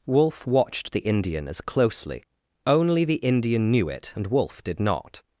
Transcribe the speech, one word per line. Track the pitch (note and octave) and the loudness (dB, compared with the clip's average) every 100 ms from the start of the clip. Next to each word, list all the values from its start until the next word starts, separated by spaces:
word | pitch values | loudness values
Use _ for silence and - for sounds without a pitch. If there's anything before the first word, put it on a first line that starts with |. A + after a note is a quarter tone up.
Wolf | - C3 D#3+ - - | 2 2 2 0 0
watched | C3 - - - | 2 2 -4 -4
the | G#2 | -4
Indian | G#2+ G#2+ F#2 D#2 C#2+ | 0 0 0 -4 -6
as | - | -10
closely, | - C#3 A#2 - - B1+ _ _ _ _ | -4 0 0 0 -8 -10 _ _ _ _
only | - D3+ E3+ E3+ | 0 2 2 2
the | D#3+ | 0
Indian | D#3 B2+ B2+ A#2 A#2 A2 | 0 2 2 2 2 4
knew | B2 E2 | 2 2
it, | C2+ - | -4 -10
and | - F#2+ | -8 -2
Wolf | C3 F#2 - | 0 0 -6
did | - E2+ | -8 -2
not. | G#2 D#2+ - - _ _ | 0 -2 -6 -20 _ _